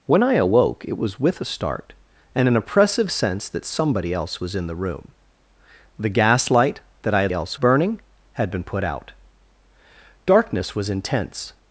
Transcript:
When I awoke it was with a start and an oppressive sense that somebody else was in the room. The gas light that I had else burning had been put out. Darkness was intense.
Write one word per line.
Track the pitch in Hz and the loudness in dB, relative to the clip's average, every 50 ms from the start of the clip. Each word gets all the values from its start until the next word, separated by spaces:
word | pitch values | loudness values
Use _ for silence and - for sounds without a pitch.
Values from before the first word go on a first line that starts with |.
| _ | _
When | - 143 190 240 | 2 2 4 4
I | 269 262 | 4 2
awoke | 160 98 92 104 123 107 64 58 - - | 2 2 4 4 4 4 4 -2 -6 -8
it | - - | -8 -6
was | - - 104 95 - | -4 -4 -6 -4 0
with | 123 165 185 - | -2 -2 0 -2
a | - | -10
start | - - - - 78 62 - - - - _ _ _ _ _ _ _ _ | -10 -8 -6 -6 -6 -6 -8 -10 -16 -20 _ _ _ _ _ _ _ _
and | - 127 | 0 2
an | 127 120 | 4 4
oppressive | 113 - - - 202 208 196 - - 220 175 | 2 0 2 4 4 4 4 2 -2 -2 -2
sense | - - 131 101 90 101 - - | -2 -2 -2 -2 -2 -4 -8 -8
that | - - - | -10 -8 -8
somebody | - - - 156 156 120 98 85 85 87 | -6 -4 -2 0 0 0 -2 -2 -2 -2
else | 87 80 85 - - | -2 -4 -6 -6 -8
was | 92 87 92 | -8 -6 -4
in | 95 87 | -4 -6
the | 82 82 | -6 -6
room. | 85 92 92 78 - - - _ _ _ _ _ _ _ _ _ _ _ _ - - _ _ _ | -6 -6 -6 -6 -8 -12 -20 _ _ _ _ _ _ _ _ _ _ _ _ -20 -20 _ _ _
The | - 104 110 | -6 -4 0
gas | 95 113 107 110 117 127 - - | 2 4 6 6 4 4 2 2
light | 131 120 127 156 - - _ _ _ _ - | 4 4 4 2 -2 -8 _ _ _ _ -4
that | 113 101 | 0 0
I | 98 | 0
had | 98 98 | 0 0
else | 90 85 80 - - - | -2 -4 -6 -6 -6 0
burning | 127 123 127 143 165 202 226 - _ _ _ _ _ _ _ | 2 4 4 4 2 0 -4 -8 _ _ _ _ _ _ _
had | - 113 92 | -4 -4 -2
been | 101 90 87 | -2 -6 -6
put | - - 98 95 | -4 -4 -4 -4
out. | 85 73 62 - - - - - - _ _ _ _ _ _ _ _ _ _ _ _ - - - - _ _ _ | -4 -6 -8 -12 -18 -20 -20 -20 -20 _ _ _ _ _ _ _ _ _ _ _ _ -20 -20 -20 -20 _ _ _
Darkness | - 185 214 214 - - 92 87 - - | 4 4 4 4 2 -4 -4 -4 -4 -4
was | 107 101 104 | -6 -4 -2
intense. | 98 95 - - 143 117 87 - - - - - - _ _ _ | -4 -4 -2 -2 -2 -2 -2 -4 -8 -14 -16 -16 -18 _ _ _